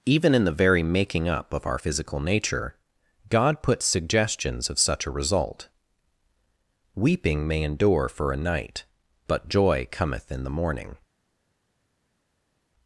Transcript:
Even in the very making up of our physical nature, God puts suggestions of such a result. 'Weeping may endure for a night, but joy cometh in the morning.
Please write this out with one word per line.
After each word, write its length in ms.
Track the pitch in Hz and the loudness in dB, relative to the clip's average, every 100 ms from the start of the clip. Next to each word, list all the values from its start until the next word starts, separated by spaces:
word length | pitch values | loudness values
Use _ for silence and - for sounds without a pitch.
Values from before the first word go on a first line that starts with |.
Even 280 | - 156 165 | 2 4 4
in 120 | 131 | 4
the 60 | 92 | 2
very 300 | 80 92 90 | 4 4 4
making 480 | 82 92 98 85 82 | 4 0 0 -2 -2
up 240 | 78 - | -4 -4
of 120 | 71 | -6
our 120 | - | -4
physical 460 | 64 85 73 73 71 | -4 -4 -4 -4 -4
nature, 540 | 76 107 - - - _ _ _ _ _ - | 0 0 -2 -6 -8 _ _ _ _ _ -2
God 340 | 113 131 151 | 2 2 0
puts 220 | - 120 | -2 0
suggestions 840 | - 92 82 110 107 - 67 60 - | 0 -2 0 0 0 -2 -6 -4 -6
of 100 | 78 | -2
such 260 | - 73 | 0 0
a 60 | - | -4
result. 580 | 69 71 95 69 - - _ _ _ _ _ _ _ _ _ _ _ _ | -4 0 0 0 -8 -20 _ _ _ _ _ _ _ _ _ _ _ _
'Weeping 520 | - 120 180 82 76 78 | 0 0 2 0 0 0
may 160 | 78 | -2
endure 440 | 76 73 104 82 62 | -2 2 4 4 0
for 240 | - 73 | -2 -2
a 60 | 67 | -2
night, 480 | 85 80 50 - - _ _ _ - | -2 -4 -6 -14 -18 _ _ _ -4
but 220 | 78 - | -4 0
joy 380 | 98 95 69 64 | 2 4 2 -2
cometh 400 | - 80 58 - | -4 -4 -4 -8
in 140 | 65 | -8
the 60 | 65 | -6
morning. 460 | 73 85 65 - - _ _ _ _ _ _ _ _ _ _ _ _ _ _ _ _ _ _ | -4 -2 -4 -10 -18 _ _ _ _ _ _ _ _ _ _ _ _ _ _ _ _ _ _